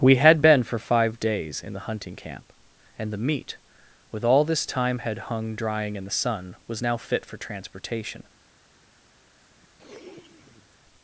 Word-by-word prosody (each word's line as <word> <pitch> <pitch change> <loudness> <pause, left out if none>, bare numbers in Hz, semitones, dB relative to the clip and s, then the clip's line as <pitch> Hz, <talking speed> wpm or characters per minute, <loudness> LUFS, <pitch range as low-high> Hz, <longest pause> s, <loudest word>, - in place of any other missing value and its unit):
We 130 +1 +9
had 155 +4 +8
been 155 -4 +8
for 115 0 -4
five 115 0 +1
days 100 -10 -2
in - - -10
the - - -8
hunting 110 -2 -8
camp, - - -13 0.5
and 110 -1 -5
the 105 - -5
meat, 135 +6 -3 0.5
with 110 +1 -7
all 130 +5 +6
this 160 0 0
time 125 -1 -1
had 115 -2 -4
hung 110 -1 -6
drying 110 -2 -3
in 95 - -8
the 100 - -11
sun, 95 -8 -2
was 115 +1 -6
now 120 -1 0
fit - - -3
for - - -14
transportation. 100 +2 -8
115 Hz, 150 wpm, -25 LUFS, 105-125 Hz, 0.5 s, We